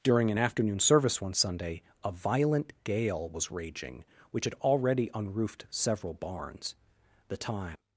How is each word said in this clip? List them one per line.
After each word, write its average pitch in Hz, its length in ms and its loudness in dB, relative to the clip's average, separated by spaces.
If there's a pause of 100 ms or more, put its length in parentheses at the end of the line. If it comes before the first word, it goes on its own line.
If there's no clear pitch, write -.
During 120 280 6
an 104 80 0
afternoon 110 420 2
service 143 400 6
one 95 140 -6
Sunday 87 480 -2 (240)
a 101 60 -2
violent 143 600 0 (140)
gale 98 420 0
was 82 240 -6
raging 80 540 -10 (260)
which 117 140 -2
had 117 180 -2
already 127 500 2
unroofed 104 600 -4
several 101 420 -2
barns. 80 640 -8 (540)
The 95 80 -6
time 95 400 -6 (180)